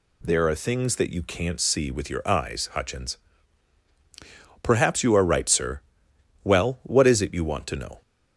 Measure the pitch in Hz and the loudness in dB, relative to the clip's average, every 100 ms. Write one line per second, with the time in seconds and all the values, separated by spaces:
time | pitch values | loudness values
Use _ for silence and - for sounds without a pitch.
0 | _ _ - 82 82 76 - 123 127 - | _ _ -2 2 2 0 -4 -2 -2 -2
1 | - 87 82 - 87 82 - - 71 67 | -2 -4 -8 -6 -6 -4 -4 -2 -4 -6
2 | 71 65 - 92 - - - 73 69 65 | -8 -6 -2 -2 -2 -10 -8 -8 -8 -10
3 | 62 - _ _ _ _ _ _ _ _ | -12 -12 _ _ _ _ _ _ _ _
4 | _ - - - - - - 113 160 - | _ -20 -20 -20 -20 -8 2 4 4 2
5 | 123 101 90 69 - - 64 71 _ _ | 4 4 4 2 2 -2 -2 -8 _ _
6 | _ _ _ _ 95 95 117 131 - 120 | _ _ _ _ 2 2 2 -4 2 6
7 | 127 117 95 87 78 69 - 71 62 - | 6 6 2 -2 -4 -4 -8 -10 -10 -18
8 | _ _ _ | _ _ _